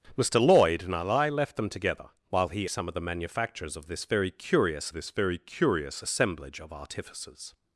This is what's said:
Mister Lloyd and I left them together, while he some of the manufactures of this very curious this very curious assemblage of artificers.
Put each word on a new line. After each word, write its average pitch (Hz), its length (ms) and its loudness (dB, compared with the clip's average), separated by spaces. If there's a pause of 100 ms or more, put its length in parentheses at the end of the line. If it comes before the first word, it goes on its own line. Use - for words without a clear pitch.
(180)
Mister 120 220 2
Lloyd 113 420 8
and 87 140 -2
I 107 340 2
left 143 280 -2
them 104 120 -2
together, 92 400 -4 (200)
while 92 180 2
he 95 180 -4
some 87 220 -4
of 80 60 -8
the 85 80 -4
manufactures 87 720 -6
of 78 120 -12
this 85 180 -8
very 98 260 2
curious 90 640 0
this 82 200 -10
very 92 280 -2
curious 82 640 -4
assemblage 78 580 -4
of 78 100 -16
artificers. - 840 -14 (200)